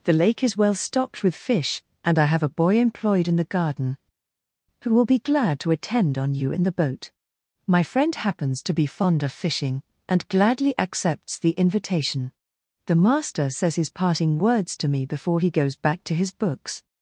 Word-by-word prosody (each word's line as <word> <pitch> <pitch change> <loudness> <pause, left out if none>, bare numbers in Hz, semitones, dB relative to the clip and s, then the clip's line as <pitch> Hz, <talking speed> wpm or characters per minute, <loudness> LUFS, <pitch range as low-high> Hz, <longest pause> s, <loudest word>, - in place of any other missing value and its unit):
The 170 - +3
lake 185 +11 +3
is 230 -6 +1
well 205 -1 +4
stocked 260 +7 -3
with 185 -5 +2
fish; 200 - -1 0.2
and 170 -1 +2
I 155 - +6
have 160 +2 +2
a 150 -3 -2
boy 180 +7 +4
employed 215 -6 +1
in 170 - +2
the 170 -1 -1
garden, 145 -7 -2 0.8
who 235 - -1
will 240 +1 +5
be 260 - +5
glad 250 - 0
to 165 - -1
attend 160 - 0
on 140 +1 -1
you 135 -1 -2
in 180 +2 0
the 190 -2 -1
boat." 140 -7 -2 0.6
My 175 -2 +4
friend 285 - 0
happens 140 -10 -3
to 180 - -2
be 155 - +2
fond 160 +1 0
of 140 -2 -2
fishing, 140 -6 -3 0.3
and 180 -1 0
gladly 245 +8 +3
accepts 175 -3 -2
the 165 - +2
invitation. 175 -8 -1 0.5
The 175 - +1
Master 195 - +2
says 160 +5 -1
his 165 -3 0
parting 165 -4 0
words 210 0 +1
to 150 - -2
me 135 -2 -1
before 170 +4 -2
he 180 0 +1
goes 140 -4 0
back 155 +6 -1
to 165 - -3
his 185 +3 -1
books. 190 - -5
175 Hz, 195 wpm, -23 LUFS, 150-205 Hz, 0.8 s, I